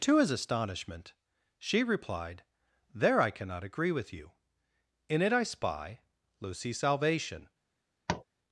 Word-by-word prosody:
To 290 +3 +7
his 295 -4 +6
astonishment, 95 - -3 0.5
she 210 +5 +3
replied: 90 - -3 0.5
"There - - +5
I - - +4
cannot 90 -1 -8
agree 160 - -1
with 135 - -3
you. 80 -3 -14 0.8
In 155 +2 +2
it 200 +3 +4
I 245 0 +5
spy 220 - -5 0.4
Lucy's 100 +5 -6
salvation." 150 +3 +1
130 Hz, 120 wpm, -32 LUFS, -, 0.8 s, To